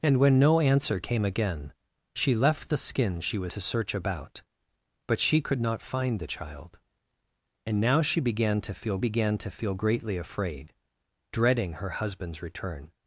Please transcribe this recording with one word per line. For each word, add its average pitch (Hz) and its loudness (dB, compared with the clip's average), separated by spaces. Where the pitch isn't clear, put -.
And 143 4
when 135 6
no 156 6
answer 139 2
came 110 0
again, 92 -2
she - 0
left 131 2
the 151 0
skin 95 0
she - -2
was 90 -2
to 98 -6
search - -2
about. 92 -6
But 113 0
she - 2
could 135 -2
not 113 -2
find 127 -2
the 82 -6
child. 76 -12
And 107 0
now 127 4
she 156 0
began 110 0
to 95 -6
feel 98 -4
began 107 0
to 98 -6
feel 98 -4
greatly 107 0
afraid, 85 -6
dreading 117 2
her 95 -6
husband's 90 -6
return. 80 -8